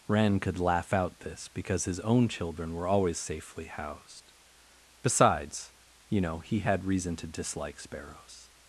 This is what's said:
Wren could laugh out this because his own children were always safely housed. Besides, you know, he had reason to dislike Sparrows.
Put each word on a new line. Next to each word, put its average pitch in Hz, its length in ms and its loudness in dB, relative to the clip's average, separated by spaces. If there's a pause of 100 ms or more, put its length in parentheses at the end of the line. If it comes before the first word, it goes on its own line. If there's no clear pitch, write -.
Wren 104 320 4
could 92 200 -2
laugh 87 340 2
out 92 260 0
this - 280 -10
because - 380 -2
his 90 160 -2
own 117 260 6
children 82 460 -6
were 87 140 -4
always 95 300 4
safely - 480 -8
housed. - 680 -12 (680)
Besides, 85 720 2 (340)
you 104 120 2
know, 82 200 0
he 107 200 -2
had 95 240 0
reason 92 340 0
to 80 100 -10
dislike 76 520 -8
Sparrows. - 720 -16 (180)